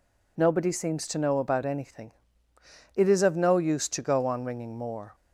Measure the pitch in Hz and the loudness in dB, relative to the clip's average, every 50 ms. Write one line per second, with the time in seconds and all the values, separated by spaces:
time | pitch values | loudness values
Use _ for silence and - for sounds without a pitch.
0 | _ _ _ _ _ _ _ - 160 170 160 180 165 180 175 - - 165 160 151 | _ _ _ _ _ _ _ 2 2 4 4 2 0 -2 -4 -2 -4 -4 -4 -4
1 | - - - 156 151 147 139 139 131 117 135 131 131 139 139 143 127 - _ - | -6 -6 -4 -2 0 0 0 0 0 0 -2 -2 -2 -4 -6 -6 -8 -12 _ -18
2 | 110 110 _ _ _ _ _ _ _ _ _ _ _ - - - - _ _ - | -18 -18 _ _ _ _ _ _ _ _ _ _ _ -20 -20 -20 -20 _ _ 2
3 | 196 190 202 185 196 190 160 175 175 180 185 180 165 156 156 147 - - - - | 4 4 4 6 4 2 2 4 4 4 4 4 4 0 0 0 -2 -6 -6 -6
4 | 123 - 139 131 127 127 123 120 123 127 123 120 117 113 113 117 120 117 113 110 | -2 0 0 2 2 0 -2 -4 -6 -8 -8 -8 -10 -10 -10 -8 -8 -8 -8 -10
5 | 104 104 - _ _ _ | -12 -16 -20 _ _ _